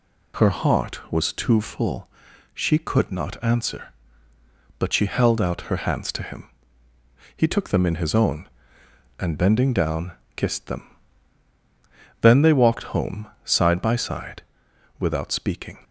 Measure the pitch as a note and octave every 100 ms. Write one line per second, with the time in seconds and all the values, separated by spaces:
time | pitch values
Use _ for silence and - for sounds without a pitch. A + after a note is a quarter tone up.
0 | _ _ _ - G#2 F#2 D3+ D#2 A1+ -
1 | - E2 - - - A2 G#2+ - A2 C2+
2 | - _ - - _ - - D3+ - -
3 | - F2+ D2 - A#2 A#2+ - - - _
4 | _ _ _ _ _ _ _ _ F#2 -
5 | G2 - A#2+ A2+ F2+ F2 - - - D2
6 | - - - - - _ _ _ _ _
7 | _ _ - - D#3+ - - F#2+ F2+ E2
8 | E2 A2 G2+ D2 - _ _ - _ _
9 | _ - F2+ D#2 F#2 G#2+ C3+ A2+ D#2+ D#2+
10 | F2 - _ - F#2+ - - - - _
11 | _ _ _ _ _ _ _ _ _ -
12 | - _ A2+ B2+ D#3+ C#3+ A#2+ A2+ - F2
13 | A#1 G#2 G#2+ _ - - E2+ F2 A2+ A#2
14 | - D#2 - - _ _ _ _ _ _
15 | F2 D2+ - - - E2+ - - _